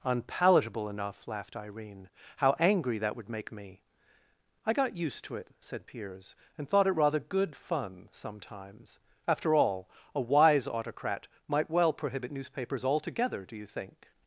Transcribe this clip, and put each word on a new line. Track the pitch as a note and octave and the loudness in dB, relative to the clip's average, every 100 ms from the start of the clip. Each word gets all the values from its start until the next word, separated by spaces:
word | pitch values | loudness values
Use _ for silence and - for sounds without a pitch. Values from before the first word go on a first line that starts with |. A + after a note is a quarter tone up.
"Unpalatable | C3 B2 - - F3+ F3 A2 G#2+ G#2 | 0 0 -2 4 6 6 4 -6 -6
enough!" | G#2 G2+ - - | -4 -6 -8 -8
laughed | G#2+ G2+ | -8 -8
Irene. | A2 G#2 G#2 G#2+ G2 F#2 _ - - | -12 -12 -12 -12 -14 -18 _ -20 2
"How | C#3+ - | 4 6
angry | E3+ G3+ B2 A2 | 4 4 0 0
that | G#2+ | -2
would | A#2+ G#2 | -4 -6
make | A2 - | -6 -6
me!" | G#2+ G2+ F#2+ _ _ _ _ _ _ _ _ | -12 -12 -16 _ _ _ _ _ _ _ _
"I | - | -2
got | A#3 C4 | 0 -2
used | F3 D#3+ - | -2 -6 -6
to | - | -8
it," | A#2 - _ | -8 -8 _
said | - A#2 | -10 -10
Piers, | - B2 G2+ F#2+ - - _ - | -10 -10 -8 -10 -16 -20 _ -12
"and | C#3+ | 2
thought | G3+ F#3+ | 4 4
it | |
rather | E3+ D3 D3 | 4 4 2
good | B2+ F#3+ F#3+ C#3+ | -2 -2 -2 -6
fun | - D#3+ G2+ F#2 F2+ | -4 -2 -2 -8 -16
sometimes. | - B2 G#2 - G2+ G2 G#2 - - _ _ - | -10 -10 -10 -12 -12 -12 -16 -20 -20 _ _ -2
After | D#3 D#3+ | 0 2
all, | D#3 A#2+ F#2+ - - - | 4 4 0 -8 -20 -8
a | D3 | -6
wise | A#2 C#3 D#3 D3 B2 | 2 6 8 6 0
autocrat | A#2 A2+ - A#2 G2+ - _ - | -4 -4 -6 -4 -4 -8 _ -2
might | D3 D#3 | -2 0
well | E3 E3+ | 2 2
prohibit | - C#3 B2 B2 | 2 -4 -4 -6
newspapers | C#3 C3+ - B2 B2+ | -8 -8 -8 -6 -2
altogether, | B2+ D3+ - C3 A#3+ A2+ | 0 0 -2 -4 -2 -4
do | F#2 G#2+ | -8 -12
you | G#2 | -8
think? | - F#2+ _ - _ | -8 -10 _ -20 _